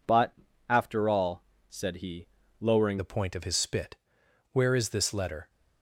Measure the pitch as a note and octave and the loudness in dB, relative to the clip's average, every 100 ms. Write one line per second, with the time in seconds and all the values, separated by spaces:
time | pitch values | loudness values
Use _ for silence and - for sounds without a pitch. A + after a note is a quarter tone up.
0 | - A#2 A#2 - _ _ - A#2+ - A2 | 4 4 4 -4 _ _ 0 0 2 -2
1 | G#2+ G#2 F2+ F2+ _ _ _ - F#2+ E2+ | 2 2 0 -4 _ _ _ -6 -6 -6
2 | F#2 F2 E2+ _ _ _ A2 A2 G#2+ G2 | -10 -10 -14 _ _ _ 2 4 2 0
3 | F#2 A2 F#2+ F2+ F#2 - - G#2 D#2+ - | -4 -4 -4 -4 -4 -4 -2 -4 -6 -16
4 | _ _ _ _ _ C3+ B2+ B2+ A2 G#2 | _ _ _ _ _ 0 2 2 0 -2
5 | - G2+ F2+ D#2 - _ _ _ | -2 -2 -4 -6 -14 _ _ _